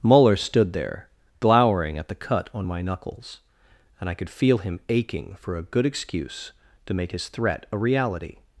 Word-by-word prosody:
Muller 120 -2 +9
stood 100 -1 +2
there, - - -6 0.3
glowering 110 -9 +5
at 80 - -8
the - - -8
cut - - -3
on 100 - -6
my 90 -1 -5
knuckles, 90 0 -8 0.6
and 90 - -6
I 90 - -4
could - - -8
feel 130 -3 +3
him 90 -3 -7
aching 115 -4 -2
for 90 -3 -7
a 85 - -7
good 120 +9 0
excuse 145 - -5 0.3
to - - -4
make 90 -1 -4
his 90 -1 -6
threat - - -2
a 105 - -2
reality. 120 -5 -1
100 Hz, 180 wpm, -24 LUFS, 90-120 Hz, 0.6 s, Muller